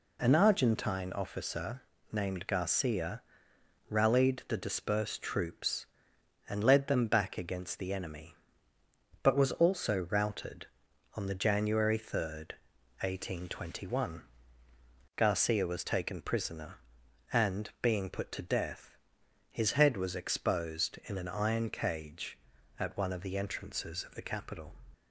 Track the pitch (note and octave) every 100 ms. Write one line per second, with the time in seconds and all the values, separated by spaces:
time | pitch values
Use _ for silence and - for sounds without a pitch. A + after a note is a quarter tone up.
0 | _ - A#2+ D#3 G#3 G3 A#2+ A2 - F#2+
1 | F#2 G2 F#2+ - - F2+ F2 B2+ _ _
2 | _ A2 G2 F#2+ - F#2 F2 - B2 G2+
3 | E2 G#2+ _ _ _ _ _ _ _ G#2+
4 | A2 B2 C3 C3 - G#2 - - - G#2
5 | G#2 - - - E2+ - - - - _
6 | _ _ _ _ - G#2 A2 C#3 C#3 C3+
7 | A2+ A2 G2 - E2+ F2+ F2+ - F#2 G2
8 | E2+ D2+ D#2 - _ _ _ _ _ _
9 | _ - C3 C3+ C3+ - E3+ G3 - G2+
10 | F2 G#2 G#2+ - - - - _ _ _
11 | _ - G2 F#2 A2 G#2 G#2 A2 G#2+ A2
12 | - F#2+ D#2+ D#2 D#2 - _ _ _ -
13 | F#2+ F#2+ - F2 F2+ - E2+ - F#2 B2
14 | G#2+ D#2+ - - - - - - - -
15 | _ - G#2+ G2 - A2 F2 F2 - G2+
16 | F2 F2+ - A2+ - D#2+ D#2+ - - -
17 | - _ _ A#2+ G#2 F#2+ G#2+ _ A#2+ G#2+
18 | F#2+ - G2 - F2 A#2+ D#2+ - - -
19 | _ _ _ _ _ - G#2+ C#3 D3 A2+
20 | F#2+ F#2 - - A2+ F2+ E2 D#2+ - -
21 | - G2 F2+ G2 G#2+ A2+ A2+ - G2+ E2
22 | D#2 D2+ - - - - _ - F#2 -
23 | F#2 F2+ F#2+ F#2+ G2 - F2 - E2+ E2+
24 | - - - G#2+ - E2 D#2 - - -
25 | _